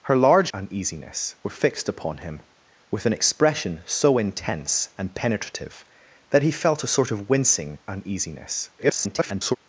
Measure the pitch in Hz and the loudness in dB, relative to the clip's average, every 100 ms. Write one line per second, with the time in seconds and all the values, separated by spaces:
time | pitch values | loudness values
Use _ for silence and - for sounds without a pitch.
0 | - 131 131 180 180 101 95 98 92 80 | 4 6 8 6 4 -4 -6 -4 -4 -6
1 | 65 - - - - - 143 - - - | -10 -8 -8 -6 -8 2 2 2 -4 -4
2 | 82 78 85 76 - _ _ _ _ 110 | -6 -6 -10 -12 -14 _ _ _ _ 0
3 | 113 104 - - 151 147 95 82 - - | 0 2 0 0 -4 -2 -4 -6 -8 2
4 | 147 123 101 - - 82 71 - - - | 4 4 2 -2 -4 -4 -2 -4 -4 -6
5 | 95 - 120 104 - - 71 - - _ | -8 -2 0 0 -4 -10 -12 -14 -20 _
6 | - - _ 143 147 151 170 151 123 - | -20 -20 _ 2 2 0 0 0 0 0
7 | 123 107 101 135 135 - 76 73 - 98 | 0 -2 0 2 2 0 -2 -10 -8 -8
8 | 98 98 85 78 - - - _ - - | -6 -6 -6 -8 -8 -8 -8 _ 0 0
9 | 101 - - 98 - 123 | -4 -2 -2 -2 -2 -2